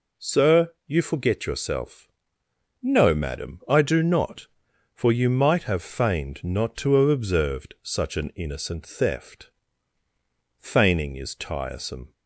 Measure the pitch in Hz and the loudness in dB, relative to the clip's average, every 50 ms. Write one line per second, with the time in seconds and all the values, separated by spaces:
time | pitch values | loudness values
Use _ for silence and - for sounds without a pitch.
0 | _ _ _ _ - - - 139 135 156 160 170 165 165 _ _ _ - 143 170 | _ _ _ _ -12 -2 0 2 4 6 6 4 4 2 _ _ _ -2 0 0
1 | 156 - 165 139 120 123 101 - - - 69 - - - 76 65 58 - - - | 0 0 -4 0 0 0 0 0 -4 -6 -6 -6 -4 -4 -4 -4 -6 -10 -14 -20
2 | _ _ _ _ _ _ _ _ _ _ _ _ _ _ _ _ - 254 277 247 | _ _ _ _ _ _ _ _ _ _ _ _ _ _ _ _ -4 0 4 6
3 | 139 90 78 76 73 65 62 - - 64 78 85 - - 139 151 151 - 160 160 | 6 6 4 2 -2 -4 -6 -8 -10 -12 -12 -16 -2 2 2 2 4 4 2 2
4 | 160 170 180 156 92 - - - - _ _ _ _ _ _ _ _ _ _ - | 2 2 2 2 0 -2 -6 -20 -20 _ _ _ _ _ _ _ _ _ _ 0
5 | - 120 117 120 123 123 127 127 139 147 170 170 - - 98 92 - - - - | 2 2 2 4 2 2 2 4 4 2 2 0 0 -4 -4 -4 -4 -8 -4 -2
6 | 123 110 92 78 69 69 69 - - 87 90 104 113 113 _ - - 139 139 135 | 0 0 0 -2 -2 -6 -10 -8 -6 -4 -2 -2 -2 -2 _ -4 0 2 4 4
7 | 139 147 151 131 113 98 90 82 76 69 67 64 - - - _ _ - - - | 4 4 2 0 0 0 2 2 2 0 -2 -6 -10 -16 -20 _ _ -8 -4 -4
8 | 82 - - 82 76 76 _ - 85 76 71 71 - - 85 80 - - - - | -4 -2 -4 -6 -6 -6 _ -8 -8 -8 -8 -8 -8 -8 -8 -8 -8 -14 -4 -2
9 | 131 101 67 60 - - - _ - _ _ _ _ _ _ _ _ _ _ _ | -2 -2 -2 -4 -10 -18 -20 _ -20 _ _ _ _ _ _ _ _ _ _ _
10 | _ _ _ _ _ _ _ _ _ _ _ _ - - - 127 110 92 90 82 | _ _ _ _ _ _ _ _ _ _ _ _ -20 0 2 4 4 4 4 2
11 | 76 69 67 67 67 - - _ - - 82 69 67 65 65 65 - - - 64 | -2 -6 -8 -10 -10 -12 -12 _ -10 -8 -6 -6 -6 -8 -8 -10 -12 -12 -12 -12
12 | 64 - _ _ _ | -14 -18 _ _ _